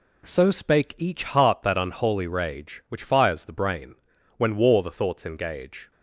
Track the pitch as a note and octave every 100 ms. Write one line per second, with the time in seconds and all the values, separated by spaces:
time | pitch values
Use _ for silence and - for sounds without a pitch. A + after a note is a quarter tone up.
0 | _ _ - - F#3 - - D3+ - -
1 | F3 F3 - C#3 B2+ G2 - F#2 F2+ -
2 | A2+ G2+ F2 F2+ E2 C#2+ D2+ - _ A#2
3 | - C3+ A2+ E2 - D#2+ G2 E2 C2 -
4 | _ _ _ _ A2+ G#2 B2 G#2+ F2 -
5 | F#2+ E2+ - D#2+ E2+ D2 C2 - - _